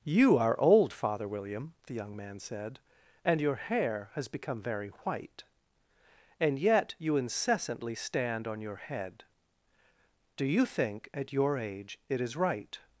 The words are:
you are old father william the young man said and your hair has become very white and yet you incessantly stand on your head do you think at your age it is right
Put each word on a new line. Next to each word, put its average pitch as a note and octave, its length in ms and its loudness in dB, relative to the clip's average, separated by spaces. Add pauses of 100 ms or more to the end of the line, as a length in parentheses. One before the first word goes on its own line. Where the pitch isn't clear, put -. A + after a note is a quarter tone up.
you G3+ 320 6
are A#2 240 4
old F3+ 320 8
father G#2+ 360 -4
william G#2 480 -6 (100)
the C#3+ 80 -12
young G#2 220 -6
man G2+ 240 -12
said A2 400 -10 (440)
and E3 160 2
your D3 180 0
hair A#2 580 -2
has C3+ 120 -6
become B2+ 320 -6
very G#2 300 -4 (140)
white - 400 -8 (960)
and D3 180 2
yet G3+ 400 2
you D#3 200 2
incessantly B2 760 -2
stand A#2 540 -4
on G#2+ 140 -6
your G#2 160 -6
head G2 480 -8 (1120)
do C#3 80 0
you F#3 200 4
think A2+ 480 -2
at C#3 200 -6
your C#3 220 4
age G2+ 440 -6 (100)
it C3 100 0
is B2 160 -4
right D3+ 440 -2 (220)